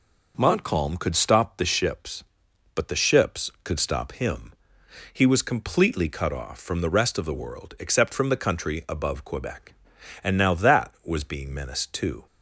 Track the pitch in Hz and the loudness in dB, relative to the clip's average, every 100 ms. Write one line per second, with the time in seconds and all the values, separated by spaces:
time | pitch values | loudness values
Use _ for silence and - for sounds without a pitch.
0 | _ _ _ - 135 220 - 82 73 87 | _ _ _ 2 2 2 0 0 0 -2
1 | - 80 - 110 113 - 90 - 85 - | -2 0 4 4 4 -2 -2 0 -2 -4
2 | - - - _ _ _ _ - - - | -12 -14 -16 _ _ _ _ -8 -4 -2
3 | - 143 - - - _ - 82 - 65 | 4 4 4 -2 -10 _ -4 -2 0 -2
4 | 60 - 120 58 55 - _ _ _ - | -4 -4 -4 -4 -10 -20 _ _ _ -20
5 | - - 131 131 - 120 - - 202 156 | -20 2 4 4 2 -6 -2 2 2 2
6 | 80 - 80 65 58 - - 85 85 95 | -2 -2 -4 -4 -10 -14 -4 -2 2 2
7 | 120 - 80 65 60 62 - - - - | 2 -2 -4 -6 -6 -10 -16 -14 0 2
8 | 113 - 135 131 - 85 78 78 - 73 | 2 0 0 0 0 -2 -2 -4 -6 -4
9 | 73 67 - 71 - - - _ _ _ | -4 -4 -6 -8 -8 -12 -20 _ _ _
10 | - - 101 95 95 85 113 147 - _ | -20 -6 0 2 4 4 6 4 2 _
11 | - 80 71 73 67 69 67 - - - | -4 -4 -4 -8 -8 -8 -6 -6 -8 -4
12 | 85 57 - _ | -4 -6 -16 _